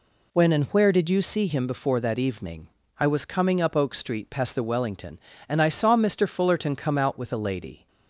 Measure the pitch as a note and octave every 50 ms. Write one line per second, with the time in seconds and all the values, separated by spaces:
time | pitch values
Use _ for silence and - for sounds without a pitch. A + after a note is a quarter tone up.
0 | _ _ _ _ _ _ _ F3 E3+ E3 D#3+ D3 C#3+ - - G3+ G#3 G3+ F3 F#3
1 | D#3+ E3 F#3 G3 F#3 - - G#3 G#3 E3+ C#3 C3+ B2 B2+ B2+ - - C#3+ C3 A#2+
2 | A#2 A#2 A2+ A#2+ C3 C3+ A#2 - G2+ F2 E2 D#2+ D#2 - _ _ _ _ _ -
3 | C#3+ D3 D3 C#3+ - - - F#3 F3+ F#3 F#3 F3+ E3+ D#3+ - D#3 C#3+ C3+ - -
4 | - - A#2 A2 - _ - C#3 B2+ - - C3+ A#2 A2 A#2 B2 B2+ A2 G2 -
5 | - F2 D#2 - _ - - - - - D3 D#3+ D#3 D#3 D#3 - - A3 A#3 A#3
6 | A3 G#3 - - G#3 F3+ - - F3+ F3+ F3 D#3+ - D3+ C#3 - - D3+ C#3+ C#3+
7 | C3+ C#3 - - B2 - B2+ A2 G#2+ G2+ F#2+ F2+ - C2 - _ _ _ _ _
8 | _